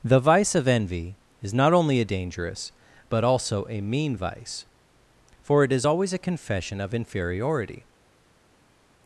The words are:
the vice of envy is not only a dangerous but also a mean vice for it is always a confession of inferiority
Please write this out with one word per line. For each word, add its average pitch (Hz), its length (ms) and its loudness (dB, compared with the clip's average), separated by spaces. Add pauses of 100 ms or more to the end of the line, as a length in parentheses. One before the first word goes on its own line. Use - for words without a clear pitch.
the 123 160 6
vice 160 360 4
of 135 120 2
envy 95 520 0 (240)
is 101 100 -8
not 135 200 4
only 156 260 4
a 113 60 2
dangerous 92 680 -6 (380)
but 113 160 0
also 120 440 0
a 110 120 -6
mean 127 340 -2
vice - 520 -10 (760)
for 143 220 4
it 131 80 2
is 131 160 2
always 175 260 0
a 185 60 -4
confession 101 640 -4
of 95 100 -6
inferiority 107 920 -4 (1200)